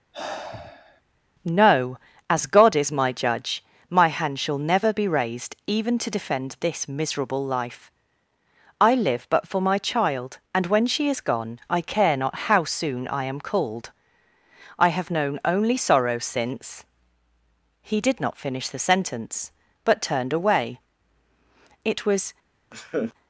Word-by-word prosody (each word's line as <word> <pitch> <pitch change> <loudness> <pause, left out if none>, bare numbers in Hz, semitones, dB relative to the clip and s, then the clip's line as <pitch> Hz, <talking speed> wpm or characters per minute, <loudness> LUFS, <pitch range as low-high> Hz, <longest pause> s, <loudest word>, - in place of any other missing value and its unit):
"No, 165 -9 +5 0.3
as 155 -4 +1
God 215 +9 +9
is 145 -1 +1
my 135 -3 +1
judge, 120 -2 -2 0.3
my 175 -1 +7
hand 150 -3 -3
shall 145 -1 -1
never 185 +9 +2
be 210 -1 -1
raised 120 -7 -2
even 225 +3 0
to 230 - -3
defend 135 - -4
this 170 -3 -3
miserable 140 -2 -3
life. 125 -2 -5 0.9
I 220 +4 +7
live 125 - 0
but - - +2
for 190 -1 -2
my 190 +1 +2
child, 160 - -1 0.2
and 185 -1 +2
when 210 +5 +3
she 290 +4 +1
is 275 -2 -1
gone, 115 +1 -3
I 175 0 +1
care 170 -3 +2
not 130 0 -3
how 205 -6 +3
soon 130 -5 -3
I 140 -1 -3
am 135 +2 -6
called. 115 - -4 0.9
I 175 - +6
have 180 0 -4
known 145 -4 -2
only 215 +8 +2
sorrow 120 - +3
since" 120 +2 -5 1.0
He 215 -1 -2
did 265 +3 +1
not - - -4
finish 130 -3 -5
the 135 - -10
sentence, 150 - 0 0.3
but - - +3
turned 130 0 -2
away. 200 +6 +1 1.0
It 220 -1 -2
was 200 -2 0
155 Hz, 140 wpm, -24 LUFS, 130-200 Hz, 1.0 s, God